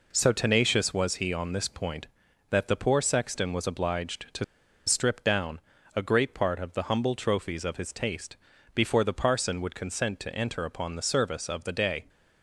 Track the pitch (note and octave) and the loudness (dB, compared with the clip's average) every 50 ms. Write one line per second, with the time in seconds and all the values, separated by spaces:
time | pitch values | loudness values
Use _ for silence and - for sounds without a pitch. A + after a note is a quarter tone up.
0 | _ _ - - - C3 A2+ - - A2+ A2 A2 A#2+ - - A2 F#2+ - - F#2+ | _ _ -4 4 4 4 4 4 2 4 6 6 4 4 2 2 0 2 0 0
1 | F#2 F2+ - - F#2+ F#2 F2+ E2+ E2+ F2 F2+ G2 - - _ - G2 E2+ D2+ D#2 | 0 0 0 -2 -2 -2 -2 -2 -2 -2 -2 -4 -4 -4 _ -4 -4 -4 -4 -6
2 | - - _ _ _ _ _ _ _ _ - G2 - - G#2 - - - C3 C#3+ | -10 -14 _ _ _ _ _ _ _ _ 0 0 2 2 -2 0 2 2 2 2
3 | - - - B2 A#2+ - - - G2 F2+ F2+ F2+ - F#2+ E2+ - F2+ F2 F2 F2 | 2 2 0 0 0 -2 -4 -4 -2 -2 -2 -2 -2 -4 -2 -2 -2 0 0 -2
4 | E2+ E2 - - - - _ - G#2 _ _ _ _ _ _ _ _ - - - | -4 -6 -8 -12 -12 -14 _ -8 -8 _ _ _ _ _ _ _ _ -2 0 2
5 | - B2 A#2+ - _ A2 G#2 G2 F2+ D#2+ D#2+ D#2+ _ _ _ _ _ - _ G#2 | 2 0 0 2 _ 2 2 2 0 -4 -8 -10 _ _ _ _ _ -4 _ -4
6 | G2 - G#2+ A#2 C3+ - _ - G#2 F#2 F2 F2 F#2 F2 - G2+ - - A2 A2+ | 0 4 4 4 4 2 _ 0 0 0 2 -2 -6 -4 -4 -6 0 2 0 2
7 | A#2+ B2+ B2 - - A2+ G#2 F#2+ - - E2+ D#2+ E2+ F2 E2 - F2+ - - - | 2 0 -2 0 0 0 0 2 0 -4 -6 -4 -4 -6 -4 -6 -8 -8 -6 -4
8 | - A2 F2 E2 - - - _ _ _ _ - _ - _ A#2+ A2+ - - A2+ | -4 -4 -4 -6 -10 -16 -18 _ _ _ _ -20 _ -4 _ 0 2 4 4 4
9 | G#2+ G#2 F#2+ - - B2+ B2+ A#2+ - - F2+ F2+ F2+ F2+ - - - F#2 - - | 4 2 0 2 2 2 2 2 0 -2 -2 -2 -4 -4 -4 -6 -8 -6 -2 -2
10 | B2+ A2 G2 - - - - - A#2 A#2 - - E2+ D#2+ - - F#2 E2+ E2+ E2+ | -2 -2 -2 -6 -8 -8 -4 -4 -4 -4 -2 -4 -6 -6 -4 -6 -6 -4 -4 -4
11 | - - - C#3 A#2 F#2 E2 D#2 - - E2+ E2 - - F2 G#2+ G#2+ G2 E2 D#2 | -4 0 2 2 0 0 -2 -8 -6 -6 -6 -6 -6 -6 -2 0 0 0 0 -4
12 | - - _ _ _ _ _ _ | -10 -14 _ _ _ _ _ _